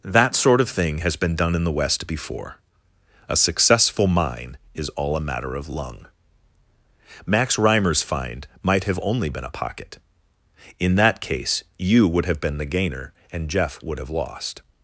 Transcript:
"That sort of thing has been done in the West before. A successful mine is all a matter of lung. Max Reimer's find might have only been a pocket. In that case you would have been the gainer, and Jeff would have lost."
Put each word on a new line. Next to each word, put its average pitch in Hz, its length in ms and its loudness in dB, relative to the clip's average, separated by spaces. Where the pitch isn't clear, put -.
"That 113 320 4
sort 127 260 6
of 120 80 0
thing 80 300 -2
has 82 180 -2
been 85 200 -2
done 85 200 0
in 85 80 0
the 85 80 0
West 73 360 -2
before. 60 500 -8
A - 80 -2
successful - 720 4
mine 65 500 0
is 76 160 -6
all 73 260 -2
a 78 40 -2
matter 65 360 -6
of 71 120 -8
lung. 65 400 -10
Max 113 320 0
Reimer's 107 440 4
find 65 460 -6
might 95 240 2
have 92 160 -2
only 98 280 -2
been 65 140 -8
a 64 60 -10
pocket. - 480 -10
In 90 180 2
that 110 240 4
case - 440 -4
you 101 300 6
would 82 180 2
have 78 140 -2
been 73 180 -4
the 76 80 -4
gainer, 71 480 -4
and 82 180 -6
Jeff 87 320 -2
would 73 160 -6
have 67 120 -10
lost." - 520 -6